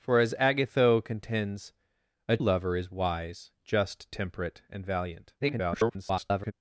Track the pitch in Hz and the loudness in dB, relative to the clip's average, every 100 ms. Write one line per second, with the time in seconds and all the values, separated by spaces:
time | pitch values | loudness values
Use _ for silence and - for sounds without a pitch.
0 | - 120 113 - 131 139 123 - 123 117 | 4 4 4 2 0 2 0 4 6 6
1 | - 110 - 110 101 101 - _ _ _ | 2 -8 -4 -2 -2 -6 -12 _ _ _
2 | _ _ - 113 113 92 90 90 90 92 | _ _ -2 2 4 2 0 -2 -4 -2
3 | 92 85 85 85 - _ - 107 98 - | -2 -2 -6 -12 -20 _ -2 0 0 -6
4 | - - 92 - 104 - _ 101 92 90 | -14 -8 -6 -4 -8 -8 _ -12 -4 -4
5 | 90 82 - _ 143 120 90 82 113 98 | -4 -10 -20 _ -4 -2 -2 0 -2 -2
6 | - 92 - 98 101 - | -4 -4 -2 -4 -4 -10